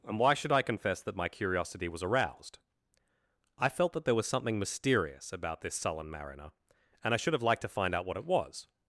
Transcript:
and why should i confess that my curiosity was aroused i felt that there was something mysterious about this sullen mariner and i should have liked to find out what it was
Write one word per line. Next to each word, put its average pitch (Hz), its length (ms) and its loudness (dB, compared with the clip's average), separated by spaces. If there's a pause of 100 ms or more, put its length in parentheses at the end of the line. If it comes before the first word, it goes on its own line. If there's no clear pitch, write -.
and 107 140 -4
why 131 140 6
should 143 180 -2
i 139 100 6
confess 104 400 -2
that 101 140 -6
my 87 140 -2
curiosity 90 580 -2
was 82 160 -6
aroused 98 560 -2 (1000)
i 131 100 2
felt 175 240 2
that 160 140 -4
there 123 80 4
was 113 120 2
something 120 320 0
mysterious 95 760 0
about 82 280 -6
this - 140 -8
sullen 78 360 -4
mariner 73 420 -12 (520)
and 113 100 4
i 117 40 2
should 165 160 2
have 127 80 0
liked 113 200 2
to 110 60 -6
find 92 260 0
out 90 120 -2
what 90 100 -4
it 95 80 -6
was 135 440 -2 (220)